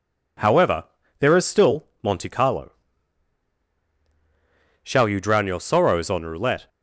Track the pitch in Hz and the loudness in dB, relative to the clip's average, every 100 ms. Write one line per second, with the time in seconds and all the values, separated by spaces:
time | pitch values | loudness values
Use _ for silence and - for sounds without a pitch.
0 | _ _ _ - 107 135 180 82 - _ | _ _ _ -2 2 4 2 0 -6 _
1 | _ _ 139 175 - - 170 156 _ _ | _ _ 2 2 2 2 2 2 _ _
2 | 104 92 92 - 131 87 65 _ _ _ | -4 -4 -6 -2 -2 -2 -10 _ _ _
3 | _ _ _ _ _ _ _ _ _ _ | _ _ _ _ _ _ _ _ _ _
4 | _ _ _ _ _ _ _ _ - 135 | _ _ _ _ _ _ _ _ -4 0
5 | 110 98 98 107 98 90 - 165 165 87 | 0 -2 0 0 0 -6 -2 0 2 0
6 | 82 90 82 80 123 98 - _ | -2 -6 -6 -6 -6 -6 -10 _